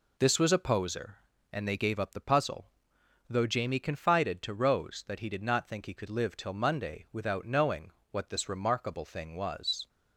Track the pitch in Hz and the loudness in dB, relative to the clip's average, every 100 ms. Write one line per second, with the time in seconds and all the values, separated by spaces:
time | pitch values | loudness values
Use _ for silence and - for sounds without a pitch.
0 | _ _ 131 - 165 180 - 107 92 - | _ _ 4 6 4 4 4 2 2 -6
1 | 104 - _ _ _ 104 101 101 107 104 | -10 -18 _ _ _ -4 -2 0 0 0
2 | 98 - - 139 - - - _ _ _ | -4 -6 2 4 4 -10 -12 _ _ _
3 | _ _ _ 120 120 123 120 131 - 147 | _ _ _ 0 2 2 0 0 -2 0
4 | - 170 131 90 - 104 131 113 85 - | 4 4 4 -2 -6 0 2 2 0 -12
5 | - 101 110 98 110 120 - 107 98 95 | -10 -8 -6 -4 0 0 -2 -10 -8 -10
6 | 101 110 113 - 104 98 123 160 90 78 | -6 -2 -2 -2 -8 0 0 0 -4 -8
7 | - 113 104 98 113 135 151 80 87 _ | -10 -6 -2 -4 0 0 2 0 -8 _
8 | _ 101 - 95 - 95 101 123 107 85 | _ -6 -4 -6 -4 -2 0 0 -2 -6
9 | 78 95 80 82 95 76 - - - _ | -8 -8 -8 -6 -4 -4 -6 -6 -10 _
10 | _ | _